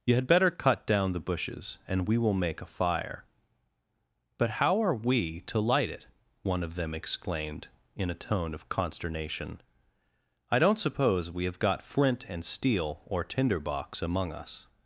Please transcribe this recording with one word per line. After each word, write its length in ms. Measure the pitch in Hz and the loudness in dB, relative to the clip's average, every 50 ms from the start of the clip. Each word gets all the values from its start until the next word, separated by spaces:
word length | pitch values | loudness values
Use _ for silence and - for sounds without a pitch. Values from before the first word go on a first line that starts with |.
| _ | _
"You 100 | - 117 | 4 4
had 100 | 127 127 | 4 6
better 240 | - 165 180 190 180 | 4 4 6 6 2
cut 380 | - - - 135 113 - - | 0 2 2 2 2 2 2
down 240 | - 107 101 98 95 | 2 2 4 4 2
the 80 | 90 87 | 0 -2
bushes, 580 | 82 - 87 - - - - - - - - - _ | -2 -2 -2 -2 -2 -6 -8 -8 -10 -10 -12 -14 _
and 200 | - 95 92 90 | -2 0 0 2
we 100 | 101 110 | 2 2
will 160 | 120 117 110 98 | 4 4 2 2
make 280 | 95 90 82 80 - | 2 2 0 -2 -4
a 40 | 90 | -10
fire." 600 | - - - 92 87 85 82 - - - - - _ _ _ _ _ _ _ _ _ _ _ _ _ _ _ _ _ _ _ _ _ _ | -14 -2 0 0 2 2 0 -2 -6 -10 -12 -14 _ _ _ _ _ _ _ _ _ _ _ _ _ _ _ _ _ _ _ _ _ _
"But 140 | - 120 113 | -2 -2 -2
how 300 | 107 - 143 156 185 214 | 0 0 2 2 2 2
are 140 | 226 196 139 | 2 0 0
we 460 | 110 110 120 131 123 90 82 80 85 | 0 0 2 2 2 2 0 -4 -8
to 180 | - - - 110 | -10 -2 0 0
light 300 | 107 113 123 147 120 82 | 2 2 2 0 0 -2
it?" 180 | - - - - _ _ _ _ _ _ | -6 -10 -14 -20 _ _ _ _ _ _
one 220 | _ 98 90 90 87 | _ -2 0 0 -2
of 120 | 82 85 | -2 -4
them 200 | 87 82 80 80 | -4 -4 -4 -4
exclaimed 720 | 80 - - - - - 87 85 78 78 76 78 80 - - _ _ _ _ _ | -6 -4 -6 -6 -4 -4 -4 -4 -4 -4 -6 -8 -10 -12 -16 _ _ _ _ _
in 140 | - 95 87 | -4 -4 -4
a 60 | 85 | -4
tone 380 | - - - 110 95 85 82 78 | -6 -2 -2 0 0 0 -2 -4
of 140 | 78 - _ | -8 -8 _
consternation. 920 | - - 90 82 - - - 82 80 80 78 76 - - 78 - 82 85 - _ _ _ _ _ _ _ _ _ _ _ _ _ _ _ _ _ | -2 -2 -2 -2 -4 -6 -8 -6 -4 -4 -6 -6 -6 -8 -8 -8 -10 -12 -16 _ _ _ _ _ _ _ _ _ _ _ _ _ _ _ _ _
"I 80 | 120 | 2
don't 220 | 127 151 196 214 214 | 4 4 4 2 2
suppose 500 | - 143 - - 139 120 95 90 82 85 | -2 -4 0 2 2 4 4 2 0 -2
we 160 | 85 90 87 | -4 -2 -2
have 140 | 90 87 - | -2 -2 0
got 240 | - 101 90 - - | 0 0 0 0 -6
flint 420 | - - 143 143 135 123 123 - | -4 2 2 4 4 2 0 -4
and 160 | - 98 107 - | -8 -8 -4 -4
steel 580 | - - - - 135 113 90 80 76 76 - - | -4 -4 0 2 2 2 2 2 0 -4 -8 -8
or 180 | - 98 90 85 | -4 -4 -4 -2
tinder 360 | - - - 131 123 101 80 | -2 -2 0 2 2 0 0
box 420 | 73 76 71 69 67 - - - | 0 -2 -4 -4 -6 -6 -6 -4
among 320 | 90 85 87 95 92 85 76 | -2 -2 0 0 -2 -2 -6
us." 340 | 73 73 - - - - - _ _ _ | -10 -10 -10 -12 -12 -12 -16 _ _ _